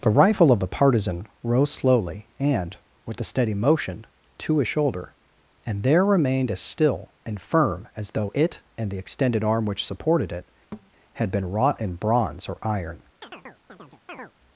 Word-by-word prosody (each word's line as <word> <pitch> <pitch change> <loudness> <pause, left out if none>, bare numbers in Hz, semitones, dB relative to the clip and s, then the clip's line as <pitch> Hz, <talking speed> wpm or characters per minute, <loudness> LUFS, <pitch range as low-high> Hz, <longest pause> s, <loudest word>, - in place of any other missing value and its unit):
The 120 - +3
rifle 175 - +6
of 120 - +5
the 95 - -2
Partisan 105 -3 +1 0.2
rose 125 +5 +2
slowly, 110 -7 +1
and, 130 -11 -1 0.3
with - - -8
a - - -2
steady 120 -5 0
motion, 115 - 0 0.3
to 155 - 0
his 135 -6 +2
shoulder, 130 -8 -2 0.5
and 105 -3 -5
there 160 +8 +5
remained 130 -10 +2
as 95 -3 -2
still 150 -4 +2
and 110 -2 -6
firm 90 - 0
as 105 -2 -7
though 105 -2 -3
it 155 +5 0 0.2
and 110 -2 -4
the 100 - -7
extended 110 +3 -1
arm 110 +1 +1
which 100 0 -2
supported 160 - 0
it, 90 +1 -8 0.7
had - - -3
been 95 -2 -2
wrought 120 +7 +1
in 95 -5 -4
bronze 110 -1 -1
or - - -8
iron. 95 -7 -5
110 Hz, 160 wpm, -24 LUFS, 100-140 Hz, 0.7 s, rifle